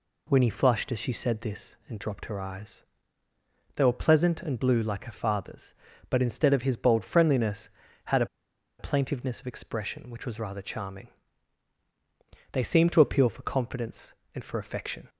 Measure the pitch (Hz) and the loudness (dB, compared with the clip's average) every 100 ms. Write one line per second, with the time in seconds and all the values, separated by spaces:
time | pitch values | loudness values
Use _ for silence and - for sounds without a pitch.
0 | _ _ - 139 123 - 131 117 - 113 | _ _ 2 4 4 4 2 2 -2 -4
1 | - 117 123 110 113 98 - - _ 107 | -2 -2 -2 -2 -4 -8 -14 -20 _ -8
2 | - 104 - 101 95 95 101 - _ _ | -6 -8 -8 -6 -6 -8 -12 -18 _ _
3 | _ _ _ _ _ _ _ - 131 120 | _ _ _ _ _ _ _ 2 2 2
4 | - 156 170 165 160 123 127 117 110 101 | 4 6 4 0 -4 0 2 2 0 -4
5 | - - 117 104 - - - _ - - | -8 -4 -2 -2 -4 -16 -18 _ -20 -20
6 | - 127 123 - 143 135 131 120 127 113 | -4 0 0 2 4 4 2 2 4 2
7 | - 170 165 131 110 98 - _ _ _ | 2 2 4 4 0 -4 -12 _ _ _
8 | - 131 117 _ _ _ _ _ - 143 | -2 0 0 _ _ _ _ _ -2 -2
9 | 135 127 131 117 127 - - 113 101 - | 0 -2 -4 -6 -8 -10 -6 -6 -6 -10
10 | 123 117 127 110 104 98 - 113 98 98 | -12 -8 -8 -6 -6 -6 -8 -8 -8 -10
11 | 120 _ _ _ _ _ _ _ _ _ | -16 _ _ _ _ _ _ _ _ _
12 | _ _ _ - _ 135 120 165 170 165 | _ _ _ -20 _ -2 4 4 6 6
13 | 143 - 123 - - 135 120 120 113 - | 6 6 2 0 -4 -2 -2 -6 -6 -8
14 | - _ _ 135 - 113 - 101 - - | -16 _ _ -12 -6 -8 -6 -8 -8 -12
15 | 127 | -14